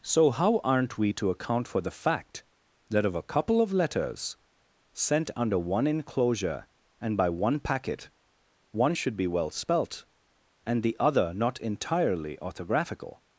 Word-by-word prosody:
So 160 -3 +5
how 200 - +3
aren't 130 -1 +2
we 105 -1 +2
to 105 -3 -1
account 120 +6 -2
for - - -1
the - - -5
fact, - - -2 0.5
that 105 -1 +2
of 95 -4 0
a 85 - -2
couple 225 +10 +2
of 225 -3 +1
letters 180 -5 -1 0.6
sent 150 +1 +2
under 110 -6 +1
one 90 +10 +1
enclosure 130 -9 0 0.3
and 110 -2 -2
by 95 -3 +3
one 90 - 0
packet, 135 -1 -4 0.6
one 125 +9 +2
should 130 -8 -2
be 95 -2 0
well 85 -3 -1
spelt, - - -1 0.6
and 120 0 0
the 115 - +1
other 135 - +3
not 120 +5 -1
entirely 105 - -1
orthographical? - - -4
120 Hz, 150 wpm, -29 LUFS, 100-150 Hz, 0.6 s, So